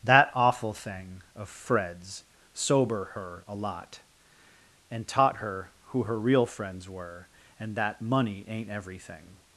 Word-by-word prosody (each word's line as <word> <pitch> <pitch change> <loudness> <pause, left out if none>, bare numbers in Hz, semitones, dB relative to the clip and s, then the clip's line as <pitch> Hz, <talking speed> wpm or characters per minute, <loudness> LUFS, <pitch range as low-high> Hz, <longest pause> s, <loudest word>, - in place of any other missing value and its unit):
That 130 +2 +9
awful 125 -3 +3
thing 95 -3 -12
of 105 -2 -12
Fred's 90 +2 -3 0.3
sober 115 -8 +2
her 90 -4 -11
a 105 - -10
lot, 100 -1 -8 0.9
and 115 -2 -8
taught 135 0 +4
her 95 -2 -7 0.2
who 125 -2 -1
her 110 +1 -3
real 125 +2 +5
friends 95 -4 -10
were, 90 -2 -13 0.3
and 110 -1 -8
that 105 +2 -2
money 115 -5 0
ain't 110 -1 -7
everything. 95 -3 -12
105 Hz, 140 wpm, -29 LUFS, 95-115 Hz, 0.9 s, That